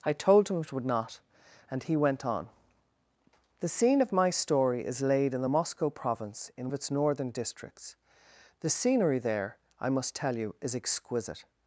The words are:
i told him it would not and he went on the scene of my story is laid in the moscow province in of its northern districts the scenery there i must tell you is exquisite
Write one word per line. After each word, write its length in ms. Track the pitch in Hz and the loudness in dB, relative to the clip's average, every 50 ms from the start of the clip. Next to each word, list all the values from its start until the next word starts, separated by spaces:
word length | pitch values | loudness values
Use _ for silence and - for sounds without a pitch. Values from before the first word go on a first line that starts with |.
| - | 0
i 100 | 151 151 | -2 -2
told 360 | - - - 196 208 202 202 | 0 4 6 8 8 6 4
him 100 | 190 170 | -2 -4
it 120 | 156 - 135 | -4 -4 -4
would 120 | 131 120 | -4 0
not 340 | 131 123 113 113 - - - _ _ _ _ _ - - - _ _ | 2 0 0 0 -4 -12 -20 _ _ _ _ _ -20 -20 -20 _ _
and 140 | 131 131 - | -8 -6 -2
he 120 | - 160 | -2 0
went 300 | 151 147 143 139 131 - | 2 2 2 2 0 -2
on 240 | 127 110 87 82 113 _ _ _ _ _ _ _ _ _ _ _ _ _ _ _ _ _ _ _ _ _ _ | -2 -2 -2 -4 -8 _ _ _ _ _ _ _ _ _ _ _ _ _ _ _ _ _ _ _ _ _ _
the 80 | - | -6
scene 340 | 165 - - 233 247 277 277 | -6 0 2 4 4 6 4
of 100 | 262 208 | 2 2
my 180 | 196 185 185 185 | 4 2 2 2
story 560 | 175 - - - 156 135 131 127 123 123 - | 2 -2 0 2 4 4 4 4 2 0 -4
is 160 | - 127 120 | -6 -4 -2
laid 320 | 135 135 139 135 139 139 127 | 2 2 4 4 4 2 0
in 80 | 127 | 0
the 80 | 131 | 0
moscow 440 | 127 139 156 170 - - - 160 147 | 2 0 0 0 -2 -4 -4 -4 -4
province 600 | 147 - - 127 113 - 110 104 107 - - - _ | -4 -4 -4 -4 -4 -4 -6 -12 -12 -14 -16 -16 _
in 160 | - 127 | -10 -8
of 80 | 131 143 | -6 -6
its 160 | 131 - - | -6 -6 -4
northern 400 | 143 143 147 151 143 139 135 123 | -2 0 0 0 0 -2 -4 -6
districts 680 | 113 127 113 - - - - - _ - - - - _ _ _ _ _ _ _ - - - - _ _ | -6 -6 -8 -8 -10 -12 -16 -18 _ -18 -20 -20 -20 _ _ _ _ _ _ _ -20 -20 -20 -20 _ _
the 80 | - 156 | -4 -4
scenery 500 | - - - 247 262 247 196 160 131 127 | -4 0 0 2 2 4 4 2 2 2
there 380 | 117 117 110 104 98 101 - _ _ _ _ _ | 0 0 0 0 -2 -4 -8 _ _ _ _ _
i 100 | - 131 | -2 -2
must 260 | 135 131 127 - _ | 0 0 -2 -4 _
tell 200 | - - 135 123 | -4 -4 -4 -2
you 200 | 113 110 104 - _ | -2 -4 -6 -6 _
is 120 | - 127 117 | -8 -6 -6
exquisite 720 | 127 - - - - _ - 123 120 104 - 76 - - _ _ _ _ | -6 -6 -6 -8 -8 _ -4 -4 -4 -4 -4 -12 -14 -16 _ _ _ _